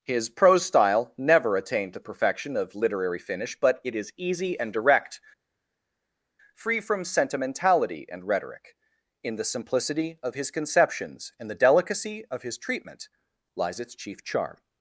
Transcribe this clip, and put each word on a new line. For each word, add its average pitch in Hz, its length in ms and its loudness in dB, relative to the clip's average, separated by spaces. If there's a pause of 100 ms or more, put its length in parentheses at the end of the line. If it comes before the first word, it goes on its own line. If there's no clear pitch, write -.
His 117 260 -2
prose 185 360 6
style 113 500 4
never 131 400 4
attained 98 380 -2
the 101 60 -12
perfection 110 580 -2
of 95 160 -4
literary 98 460 -2
finish, 101 400 -8
but 127 240 2
it 120 120 -6
is 104 220 -6
easy 180 420 -4
and 113 140 -6
direct, 117 480 0 (1300)
free 226 280 -4
from 202 240 -4
sentimentality 135 1040 0
and 90 160 -12
rhetoric; 92 500 -4 (460)
in 113 140 -6
the 107 80 -6
simplicity 156 760 -4
of 123 140 -6
his 135 160 -8
conceptions 151 880 -2
and 110 100 -12
the 107 140 0
delicacy 190 600 2
of - 180 -10
his 120 160 -10
treatment - 500 -10 (460)
lies 90 240 -4
its 120 160 -10
chief - 300 -14
charm. - 340 -4 (220)